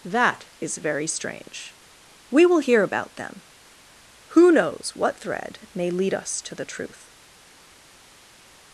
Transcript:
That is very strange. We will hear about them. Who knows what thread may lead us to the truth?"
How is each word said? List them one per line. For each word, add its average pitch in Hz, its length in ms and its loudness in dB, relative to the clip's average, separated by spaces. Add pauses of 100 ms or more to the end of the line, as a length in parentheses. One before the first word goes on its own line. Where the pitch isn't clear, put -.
That 208 440 -2 (120)
is - 200 -8
very 151 280 -4
strange. - 680 -10 (540)
We 302 140 8
will 349 140 4
hear 240 260 4
about - 340 -6
them. - 240 -14 (840)
Who 349 240 8
knows 180 440 0
what - 240 -2
thread - 540 -10
may 175 160 -4
lead 190 240 -2
us - 280 -8
to - 140 -14
the 135 100 -8
truth?" - 460 -14 (1600)